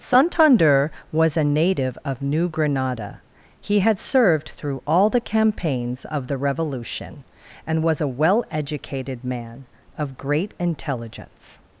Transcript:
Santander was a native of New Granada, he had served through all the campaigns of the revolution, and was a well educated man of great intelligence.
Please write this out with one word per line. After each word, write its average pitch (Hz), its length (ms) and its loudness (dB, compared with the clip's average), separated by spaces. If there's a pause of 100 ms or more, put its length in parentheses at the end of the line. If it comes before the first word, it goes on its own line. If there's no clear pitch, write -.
Santander 220 880 4 (200)
was 160 260 2
a 156 60 2
native 147 600 2
of 135 200 -4
New 156 260 0
Granada, 131 720 -2 (380)
he 202 220 2
had 208 180 2
served 196 500 2
through 139 380 -6
all 190 240 4
the 240 100 2
campaigns 156 840 0
of 139 220 -4
the 135 120 -2
revolution, 135 840 -4 (440)
and 160 160 0
was 160 180 2
a 151 60 0
well 156 420 2
educated 135 760 -6
man 123 440 -6 (280)
of 139 220 -6
great 147 420 -2
intelligence. 123 1000 -6 (200)